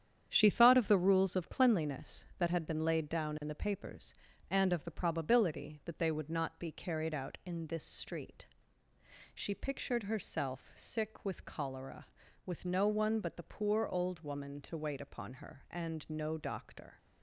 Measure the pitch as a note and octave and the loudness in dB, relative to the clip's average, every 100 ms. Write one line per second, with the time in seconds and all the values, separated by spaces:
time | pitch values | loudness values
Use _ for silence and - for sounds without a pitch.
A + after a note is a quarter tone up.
0 | _ _ _ - G#3+ - A#3+ B3+ G3+ G3 | _ _ _ 4 4 8 8 8 6 6
1 | F#3 F#3+ F#3+ F#3 - - B3+ G3+ D3+ C#3 | 6 6 4 0 -2 4 4 6 2 -4
2 | D3+ - - - E3+ F3 D#3 D#3 D#3+ E3 | -6 -10 -12 -2 0 0 0 0 2 2
3 | D3+ E3 D#3 D3+ D3+ D#3 G#3 G3+ - - | 0 -2 -2 -4 -6 -4 -2 -2 -6 -10
4 | - - - - - F#3+ F#3+ E3+ - - | -12 -12 -20 -20 -2 2 4 2 -2 -2
5 | E3+ D#3+ D#3 A#3+ F#3 D3+ D#3 D3+ - - | 0 0 4 4 4 -2 -10 -10 -10 -2
6 | D#3+ D#3 D3 E3 E3 _ E3+ - - D#3+ | 0 0 -2 -2 -2 _ -8 -6 -4 -2
7 | D#3+ D3+ C3+ - - E3+ D#3+ E3 - - | -2 -4 -6 -8 -8 -6 -4 -4 -2 -4
8 | - E3 C3 - - _ _ _ _ _ | -6 -8 -8 -14 -20 _ _ _ _ _
9 | - - - - - G3 - C4+ - A#3+ | -20 -20 -20 -8 -6 -2 -2 -4 -2 -2
10 | G3+ A3 - - C3+ C3 - - - - | 0 -2 -2 -2 -2 -4 -10 -6 -2 -2
11 | G#3+ - G3 F3+ - - C#3 C3 C3+ C3 | -2 -4 -4 -4 -8 -4 -4 -4 -8 -10
12 | - _ - - - F3 F3+ F3+ G#3 G#3 | -14 _ -20 -14 -8 -4 0 2 2 2
13 | G#3+ A3 F3+ - - - G#3 G#3+ A3 F3+ | 0 0 -2 -6 -14 -2 0 2 2 0
14 | F3+ F3+ D3+ C#3+ C#3 C#3+ - D#3+ D3+ C#3 | -2 -4 -6 -6 -6 -10 -8 -4 -4 -4
15 | C#3 - G2+ B2+ - C3+ - F3 E3+ D#3+ | -8 -8 -8 -8 -12 -14 -10 -6 -4 -4
16 | - D#3 D#3 D#3+ C#3+ A2+ - - - - | -4 -4 -2 -2 -4 -6 -8 -16 -16 -20
17 | _ _ | _ _